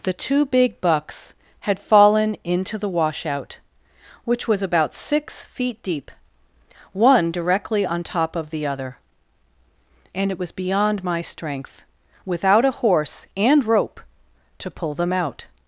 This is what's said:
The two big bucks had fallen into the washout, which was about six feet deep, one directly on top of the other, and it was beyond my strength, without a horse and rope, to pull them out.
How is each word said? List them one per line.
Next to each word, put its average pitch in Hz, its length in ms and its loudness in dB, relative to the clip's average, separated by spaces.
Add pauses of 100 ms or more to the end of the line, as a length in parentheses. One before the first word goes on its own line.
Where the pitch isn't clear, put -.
The 185 100 -2
two 285 340 0
big 254 340 2
bucks - 540 -2 (260)
had 196 180 -2
fallen 214 640 6
into 185 360 -2
the 202 100 -4
washout, 156 680 -4 (680)
which 240 220 -2
was 202 160 0
about 165 320 0
six - 480 -4
feet 247 400 -8
deep, 156 260 -6 (840)
one 196 400 4
directly 185 540 -2
on 175 180 -4
top 165 320 -4
of 156 140 -4
the 151 160 -6
other, 135 320 -6 (1160)
and 196 160 -2
it 190 80 -6
was 175 120 -6
beyond 196 520 -2
my 175 180 -2
strength, 143 600 -10 (420)
without 190 380 2
a 269 80 2
horse 180 640 0
and 247 300 4
rope, 208 340 0 (600)
to 180 120 -8
pull 151 240 -6
them 175 160 -2
out. 180 360 -4 (220)